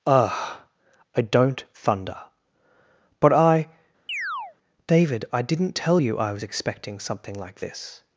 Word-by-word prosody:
"Ugh! 130 -7 +3 0.6
I - - +4
don't 125 +3 +2
thunder. 95 -4 -2 1.0
But 150 - +7
I... 160 0 +6 1.2
David, 165 -8 +3
I 125 - +1
didn't 165 +9 -1
tell 175 +2 +3
you 120 -8 0
I 105 -2 -1
was 100 +2 -8
expecting 105 -1 -6
something 100 -1 -8
like 95 -1 -14
this. - - -11
125 Hz, 125 wpm, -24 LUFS, 105-160 Hz, 1.2 s, But